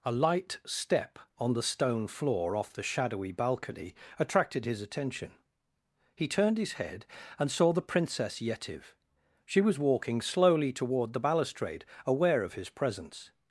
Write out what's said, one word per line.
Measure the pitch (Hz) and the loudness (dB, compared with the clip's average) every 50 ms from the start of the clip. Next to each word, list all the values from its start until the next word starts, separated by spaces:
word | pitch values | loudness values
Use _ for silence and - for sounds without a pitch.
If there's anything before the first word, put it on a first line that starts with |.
| _ | _
A | 127 | -2
light | 120 120 151 160 175 185 - - - - _ | 2 2 2 2 2 0 -2 -6 -14 -12 _
step | - - - - _ 180 - - - _ - - _ _ | -10 -8 -8 -2 _ 0 0 0 -4 _ -20 -20 _ _
on | - 120 123 120 | -2 0 0 0
the | 117 | 0
stone | 113 - - - 147 127 120 113 107 | -2 -4 -2 0 0 0 0 -2 -4
floor | 101 - - 151 143 117 90 85 85 98 | -6 -6 -4 -2 0 0 0 0 0 -2
off | 104 101 - - | -2 -4 -4 -8
the | - | -8
shadowy | 98 - - 151 127 117 110 95 98 95 | -8 -4 -2 -2 -2 -2 -2 -4 -6 -6
balcony | 90 - 120 123 127 123 - - 113 110 - 90 - - - - - | -4 -2 0 0 0 -2 -4 -10 -10 -10 -12 -12 -14 -16 -20 -20 -4
attracted | - 156 - - 196 - - - 135 113 | -4 -4 2 2 0 0 2 -4 -4 -2
his | 120 117 101 | -2 -4 -4
attention. | 104 - - 147 139 131 - - - - - _ _ _ _ _ _ _ _ _ _ _ _ _ _ _ _ | -6 -6 -4 -4 -4 -4 -4 -6 -10 -12 -14 _ _ _ _ _ _ _ _ _ _ _ _ _ _ _ _
He | - 160 | -4 -4
turned | 139 - - 208 214 226 | 0 2 2 4 4 4
his | 220 208 - - | 0 -2 -4 -4
head | - 92 78 - 104 - _ - - - - - | -6 -6 -6 -6 -12 -14 _ -18 -18 -18 -18 -4
and | - 147 139 | -2 -2 -2
saw | - - 175 170 | 4 4 4 6
the | 170 180 - | 6 2 0
Princess | - - 180 170 - - - 117 101 - - | 2 0 2 2 2 -2 -4 -4 -4 -4 -4
Yetive. | 117 113 110 - - - 76 78 - - _ _ _ _ _ _ _ _ _ _ _ | -4 -4 -4 -4 -6 -10 -10 -12 -14 -18 _ _ _ _ _ _ _ _ _ _ _
She | - - 196 | 2 2 4
was | 202 220 185 | 4 4 2
walking | 139 143 139 131 117 - - 117 117 | 4 4 2 2 2 2 -2 -2 -2
slowly | - - - 185 180 180 170 156 147 135 127 | -2 -2 4 6 6 8 6 6 2 0 -2
toward | - 131 123 131 127 120 113 120 | -2 -2 0 2 0 0 0 -2
the | 123 | -2
balustrade, | 117 143 165 165 143 - - - 110 87 78 - - - - - - | 0 2 2 2 0 -2 -2 -6 -4 -4 -4 -10 -12 -16 -20 -6 0
aware | 135 131 139 175 175 160 123 | 0 2 4 4 4 4 4
of | 98 87 - | 0 -2 -4
his | 104 92 - | -8 -10 -12
presence. | _ - 147 127 101 95 80 - - - - - _ _ _ _ | _ -2 -2 -2 -2 -4 -10 -14 -16 -18 -20 -20 _ _ _ _